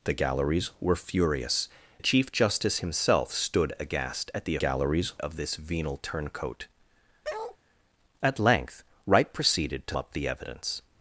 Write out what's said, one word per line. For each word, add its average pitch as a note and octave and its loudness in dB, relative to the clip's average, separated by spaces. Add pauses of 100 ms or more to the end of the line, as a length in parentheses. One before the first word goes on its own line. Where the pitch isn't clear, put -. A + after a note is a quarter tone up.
The E2 0
galleries C#2+ 2
were F2 4
furious; D2+ 0 (260)
the - -6
Chief C3 4
justice - 2
himself E2 2
stood - 0
aghast C#2+ -6
at - -6
the D#2+ 0
galleries C#2+ 0
of D#2+ -6
this D2+ -4
venal D#2 -4
turncoat. - -6 (1500)
At C3+ 0
length G#2+ 2 (220)
Wright G2+ 6
proceeded C#2+ -2
to - -6
up - -6
the C#2 -2
evidence. - -8 (180)